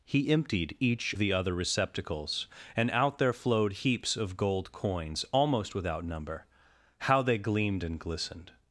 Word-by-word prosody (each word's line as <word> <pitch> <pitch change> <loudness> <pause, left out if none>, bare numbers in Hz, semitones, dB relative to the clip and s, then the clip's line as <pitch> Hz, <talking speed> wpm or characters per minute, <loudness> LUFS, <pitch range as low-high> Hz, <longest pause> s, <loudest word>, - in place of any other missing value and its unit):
"He 140 +1 +1
emptied 115 - +1
each 120 -2 +1
the 100 -1 +2
other 95 -1 +1
receptacles, 75 -4 -1 0.3
and 115 +1 +3
out 140 +4 +3
there 130 -3 +3
flowed 110 -4 +1
heaps 120 +4 0
of 100 -5 -4
gold 95 -2 -1
coins 80 -7 -3
almost 130 -7 +2
without 90 -3 -3
number! 80 -1 -8 0.5
How 135 0 +5
they 120 -3 +3
gleamed 105 -3 0
and 80 -1 -5
glistened! 80 0 -6
105 Hz, 150 wpm, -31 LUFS, 90-125 Hz, 0.5 s, How